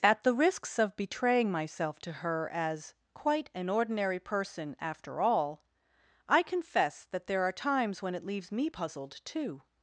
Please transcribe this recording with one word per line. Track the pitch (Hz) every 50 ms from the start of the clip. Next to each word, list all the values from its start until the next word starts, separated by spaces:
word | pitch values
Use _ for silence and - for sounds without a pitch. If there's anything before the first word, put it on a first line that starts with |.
| -
At | 208 220 - -
the | 254 240
risks | 233 302 359 - - - - - -
of | 220 202 -
betraying | - 202 - - - 254 247 247 247 233 208
myself | 185 160 156 151 - - 170 156 147 _
to | - 170
her | 156 139 170 170 165 160 160 -
as | - 170 165 160 160 156 156 - _ _ _ _ _
"quite | - - 302 302 311 302 - -
an | 185 180 180
ordinary | 196 220 233 220 226 214 202 190 185 180
person | _ - 214 196 196 - - - 156 147 135 -
after | - 160 156 _ - 147 131 143
all" | 185 226 233 180 147 143 151 - _ _ _ _ _ _ _ _ _ _ _ _ _
I | - 254 330
confess | 349 - 359 359 - - - 214 165 147 - - - _
that | - 185 -
there | - 196 190 185
are | 185
times | 185 - - 294 277 262 240 208 196 -
when | 202 185 180
it | 175 -
leaves | 190 202 202 175 -
me | 208 226 285
puzzled | 320 - 185 175 156 - 143 135 139 - - _
too. | - - 320 302 214 139 131 - _ _ _